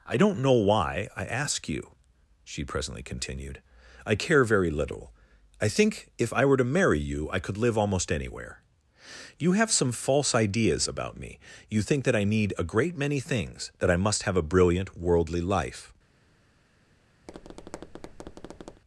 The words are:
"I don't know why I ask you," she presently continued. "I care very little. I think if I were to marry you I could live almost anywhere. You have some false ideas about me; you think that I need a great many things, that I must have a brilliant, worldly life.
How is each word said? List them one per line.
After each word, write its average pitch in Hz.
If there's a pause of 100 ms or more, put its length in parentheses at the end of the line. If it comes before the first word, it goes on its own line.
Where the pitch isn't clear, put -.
"I 98
don't 185
know 131
why 98
I 98
ask -
you," 69 (520)
she -
presently -
continued. 67 (420)
"I 107
care 143
very 98
little. 69 (460)
I -
think 214
if 120
I 113
were 139
to 127
marry 131
you 73
I 95
could 95
live 113
almost 101
anywhere. 60 (720)
You 160
have 220
some 131
false 139
ideas 104
about 62
me; 58 (300)
you 107
think 139
that 127
I 104
need 104
a 87
great 113
many 143
things, 95
that 92
I 87
must 101
have 92
a 78
brilliant, 90
worldly 87
life. 87 (3000)